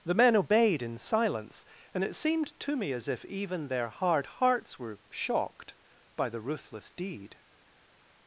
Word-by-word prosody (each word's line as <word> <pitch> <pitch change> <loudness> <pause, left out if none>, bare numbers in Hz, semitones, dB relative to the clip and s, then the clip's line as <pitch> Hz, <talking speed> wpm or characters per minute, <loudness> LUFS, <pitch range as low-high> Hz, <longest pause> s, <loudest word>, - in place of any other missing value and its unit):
The 175 0 0
men 240 +1 +8
obeyed 210 - +5
in 115 -1 -5
silence, 220 - 0 0.3
and - - 0
it - - -2
seemed 315 -1 +1
to 290 +1 -1
me 210 - -2
as 120 -3 -4
if - - -3
even 185 -6 -5
their 125 -3 -1
hard 155 - +1
hearts 255 - +1
were 110 -5 -8
shocked - - -2 0.4
by - - 0
the 115 0 -7
ruthless 125 -4 -7
deed. 175 - -9
175 Hz, 160 wpm, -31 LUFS, -, 0.4 s, men